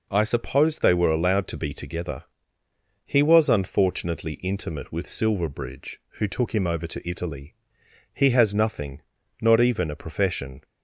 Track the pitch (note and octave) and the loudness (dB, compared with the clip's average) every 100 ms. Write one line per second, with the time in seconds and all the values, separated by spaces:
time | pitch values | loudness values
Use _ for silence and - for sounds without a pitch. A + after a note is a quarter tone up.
0 | _ G2+ G#2+ A#2 - C#3 D#3+ - G2+ F2+ | _ 0 2 -2 0 2 2 2 2 4
1 | E2+ D#2+ F2 G2 F#2+ D2+ D2+ - C2+ E2 | 4 2 2 0 -2 -6 -6 -6 -6 -6
2 | E2+ C2+ - _ _ _ _ _ _ _ | -6 -8 -12 _ _ _ _ _ _ _
3 | _ C#3+ D3 E3 C#3 G#2+ F#2 - F#2+ - | _ 2 6 4 6 2 2 2 2 2
4 | E2+ E2 D#2+ D2+ F2+ G2 - D2+ - E2 | -4 -4 -6 -4 -4 -4 -4 -6 -6 -6
5 | - - A2 G2+ E2 C#2 C2 C2+ - - | -6 -2 0 0 -2 -4 -8 -8 -14 -16
6 | _ - G#2+ - A2+ G#2+ F2+ E2+ E2 - | _ -6 -4 -2 -2 0 0 -2 -4 -6
7 | E2+ E2+ E2+ C#2 C#2 _ _ _ _ _ | -6 -6 -6 -6 -12 _ _ _ _ _
8 | _ - C#3 B2 A2 G#2 A2 - C#2+ C#2 | _ 0 2 4 2 2 0 -2 -10 -10
9 | _ _ _ _ A2 A2+ B2 G#2 D#2+ C#2+ | _ _ _ _ 2 4 4 0 -4 -4
10 | D#2+ - F#2+ - C2+ C2+ _ _ | -8 -2 -2 -2 -8 -10 _ _